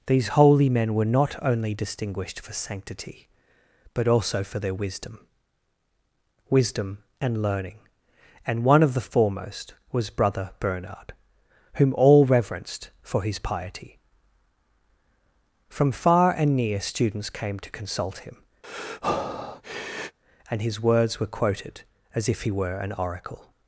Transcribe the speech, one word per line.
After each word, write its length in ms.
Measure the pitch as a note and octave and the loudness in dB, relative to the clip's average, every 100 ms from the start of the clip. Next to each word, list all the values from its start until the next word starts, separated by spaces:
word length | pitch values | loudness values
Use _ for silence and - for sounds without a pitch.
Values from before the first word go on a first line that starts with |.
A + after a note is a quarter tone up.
| - | 2
These 220 | C3 A#2 | 0 2
holy 400 | - D3 C#3+ C#3 | 6 8 8 4
men 240 | A#2+ A2+ | 2 2
were 120 | G#2+ | 2
not 300 | A2 B2+ C#3+ - | 2 2 0 -2
only 320 | C#3 A#2 A2 | -2 0 -2
distinguished 640 | G#2 G#2 - G#2 F#2+ F#2 - | -4 -6 -6 -6 -6 -8 -12
for 140 | - | -12
sanctity, 760 | - - G2 - - - - _ _ _ _ _ _ - | -12 -10 -10 -10 -14 -14 -16 _ _ _ _ _ _ -10
but 140 | - A#2 | -2 2
also 360 | A#2 - G2+ | 2 2 -4
for 160 | G2+ A2 | -4 -4
their 160 | G2 | -4
wisdom 440 | F#2+ G2+ - - A2 _ _ _ _ _ _ _ _ _ _ _ _ _ | -4 -6 -6 -14 -16 _ _ _ _ _ _ _ _ _ _ _ _ _
wisdom 480 | C3+ B2 - G2 G2+ _ _ | 2 2 -4 -8 -10 _ _
and 200 | B2+ A2 | -4 -2
learning, 360 | G#2+ G2 F#2 G#2 _ _ _ _ _ _ | -2 -2 -6 -14 _ _ _ _ _ _
and 200 | - A#2 | -6 0
one 180 | A#2+ D3+ | 4 6
of 100 | D#3 | 6
the 140 | B2 - | 0 0
foremost 680 | B2+ G#2+ F#2+ F#2 - - - _ | 2 2 0 -10 -14 -16 -20 _
was 160 | B2+ G#2 | -4 -4
Brother 420 | - G#2 G2 F#2 - | 0 0 0 -10 -4
Bernard, 540 | G2+ F#2 F#2 - - - _ _ _ _ _ | -4 -4 -8 -16 -18 -20 _ _ _ _ _
whom 180 | - C3+ | 2 2
all 320 | B2+ C3 D3 | 6 8 8
reverenced 640 | C3 B2 A2 F2 - - - _ | 8 4 2 -10 -12 -14 -16 _
for 220 | - A2 | -6 -4
his 160 | G2 G2 | -2 -6
piety. 600 | - F#2 F2+ - - _ _ _ _ _ _ _ _ _ _ _ _ _ _ _ _ _ _ | -6 -6 -8 -14 -18 _ _ _ _ _ _ _ _ _ _ _ _ _ _ _ _ _ _
From 240 | - C#3+ | 0 0
far 380 | - E3+ F3 F3+ | 2 4 6 4
and 260 | D#3+ D3+ C3+ | 2 0 2
near 240 | A2+ G2 | 0 -2
students 480 | - - A#2 G#2 G2+ | -6 -2 -2 -2 -10
came 280 | - G#2 G2 | -8 -8 -8
to 100 | - | -12
consult 500 | - G2 - F#2 - | -12 -8 -6 -6 -8
him, 160 | - - _ _ - - - - - - - - - - - - - - - _ _ _ - | -18 -20 _ _ -18 -14 -14 -8 -4 -4 -6 -10 -12 -16 -14 -12 -10 -12 -12 _ _ _ -8
and 120 | A2+ | -4
his 200 | A2+ G#2+ | -4 0
words 400 | A2+ A#2 A#2 - | 2 4 2 -2
were 160 | G#2+ - | -6 0
quoted 460 | G#2+ G2+ - - - _ _ | -2 -2 -8 -16 -20 _ _
as 160 | A#2+ G#2+ | -4 -2
if 140 | A2 | -2
he 100 | A#2 | -4
were 280 | G2 F#2 F#2+ | -2 -4 -4
an 140 | G2 | -6
oracle. 600 | G2 F2+ F2 - A#2 - _ | -4 -6 -6 -12 -16 -18 _